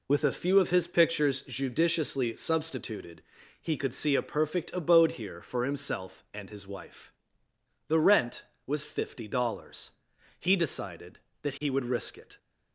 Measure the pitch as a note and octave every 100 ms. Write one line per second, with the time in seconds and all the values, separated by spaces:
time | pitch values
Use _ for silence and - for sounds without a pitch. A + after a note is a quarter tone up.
0 | _ C#3+ C#3+ - F3 G3 F3+ F3+ E3+ -
1 | E3 - D3 C3 - B2 C3+ A#2 E3 E3
2 | D3+ C3+ A#2+ G#2+ - D#3+ - B2 - G#2
3 | E2+ E2+ _ - - _ - C#3 C3+ -
4 | D#3 C3+ - D3+ D3+ F3+ - F#3 D3 E3+
5 | E3 - G#2 E2+ - B2 B2+ C#3+ - A2
6 | F#2+ - _ G#2+ G2+ G#2+ G2 G2 D#2+ -
7 | - _ _ _ _ _ _ _ _ D#3+
8 | E3 G3 A#2+ - - _ - D3 - -
9 | G#2+ - G#2+ B2+ A#2+ F#2+ D2+ - - _
10 | _ _ - _ F3 F#3+ D#3+ - G2+ E2+
11 | F2 - _ _ - - D3 C3 B2 A#2+
12 | - - - - _ _ _